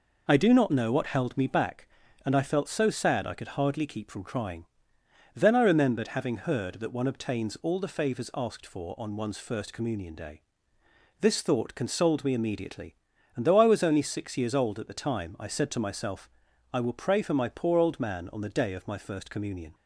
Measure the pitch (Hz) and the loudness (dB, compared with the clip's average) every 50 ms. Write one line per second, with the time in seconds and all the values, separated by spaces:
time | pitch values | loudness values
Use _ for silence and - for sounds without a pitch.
0 | _ _ _ _ _ - 147 139 165 226 247 254 220 - 151 127 117 110 123 156 | _ _ _ _ _ 4 4 6 8 8 8 8 6 6 2 2 2 2 0 0
1 | 151 - - 135 127 120 - - 131 131 - 170 123 90 - - - _ _ _ | -2 0 0 0 0 0 0 -2 -2 2 2 0 0 0 -4 -12 -20 _ _ _
2 | _ _ _ _ _ 135 135 139 131 - - 147 143 - - - 220 220 - - | _ _ _ _ _ 0 2 2 2 2 0 0 0 -2 -2 0 0 0 0 0
3 | - 175 135 104 95 104 90 - 117 - - - 139 143 139 156 156 143 - 110 | 0 2 2 2 -2 -4 -8 -8 -10 -8 -2 0 0 0 0 -2 -4 -4 -6 -12
4 | 104 - - 107 92 - - 135 110 95 87 82 85 _ _ _ _ _ _ _ | -12 -10 -12 -12 -10 -6 -6 -4 -4 -4 -6 -10 -12 _ _ _ _ _ _ _
5 | _ _ _ _ _ _ _ 117 160 208 233 247 240 208 170 156 143 131 117 104 | _ _ _ _ _ _ _ 4 4 6 6 6 6 6 6 6 6 4 2 0
6 | 110 - - 135 - 131 117 98 - 175 151 117 95 90 - 101 113 - 123 120 | -4 -6 -6 -6 -4 -4 -6 -4 -4 -2 -2 -2 -2 -4 -6 -8 -10 -6 -4 -2
7 | 123 135 127 _ - - 127 117 113 107 - - - 165 175 190 190 180 - - | -2 -2 -4 _ -6 -4 -2 -2 -2 -4 -6 -6 -4 -4 -2 -2 -4 -6 -4 -2
8 | 156 139 123 123 120 - - 139 127 110 - - - - - 95 85 87 - - | -2 -2 -2 -4 -8 -8 -6 -6 -6 -6 -6 -12 -20 -14 -10 -10 -8 -8 -8 -8
9 | 113 107 104 107 110 107 98 - - - 120 104 101 - - - 117 117 113 101 | -8 -6 -4 -4 -4 -4 -6 -8 -8 -6 -6 -6 -6 -8 -6 -4 -4 -4 -4 -4
10 | 92 85 80 80 82 76 78 - _ _ _ _ _ _ _ _ _ _ _ _ | -6 -10 -10 -12 -12 -12 -14 -18 _ _ _ _ _ _ _ _ _ _ _ _
11 | _ _ _ _ - 220 208 - - - 151 113 - - - - 123 117 - - | _ _ _ _ 2 2 2 2 0 2 2 2 0 -4 -6 -6 -6 -6 0 2
12 | 175 165 156 143 - 139 131 117 113 110 104 98 90 - - - 85 82 _ _ | 2 2 2 2 0 0 0 0 0 -2 -4 -4 -8 -12 -10 -12 -14 -14 _ _
13 | _ _ _ _ _ _ _ 123 117 151 185 214 226 233 214 - 185 165 151 151 | _ _ _ _ _ _ _ 0 4 6 8 8 8 8 6 4 4 4 4 4
14 | 139 - - 160 160 - - 143 123 117 117 139 127 110 101 110 107 - 101 - | 2 0 -6 -8 -8 -6 -4 -2 -2 0 2 0 0 0 -2 -6 -10 -10 -12 -6
15 | - 147 127 101 85 85 101 - 110 101 - - 147 131 - - 107 101 95 - | -4 -4 -2 -2 -4 -6 -10 -12 -10 -8 -2 -2 -2 -2 -2 -4 -4 -4 -4 -6
16 | - 104 95 - - _ _ _ _ _ _ _ _ _ - 127 120 120 120 - | -6 -6 -8 -8 -14 _ _ _ _ _ _ _ _ _ -4 -2 -2 -2 -4 -4
17 | - - 196 214 180 - 151 139 123 113 _ - - 170 170 170 170 170 147 - | 0 2 2 2 2 0 0 0 0 -2 _ -4 -2 2 4 4 4 2 0 -2
18 | 123 107 95 87 85 - - 107 104 104 - 151 127 101 92 90 - - 104 95 | -4 -4 -4 -6 -8 -8 -8 -8 -8 -4 0 0 0 0 -2 -6 -6 -8 -8 -8
19 | - - 101 95 - - - 107 104 101 98 90 80 78 - _ _ | -8 -8 -10 -10 -10 -8 -8 -6 -6 -6 -6 -8 -10 -14 -18 _ _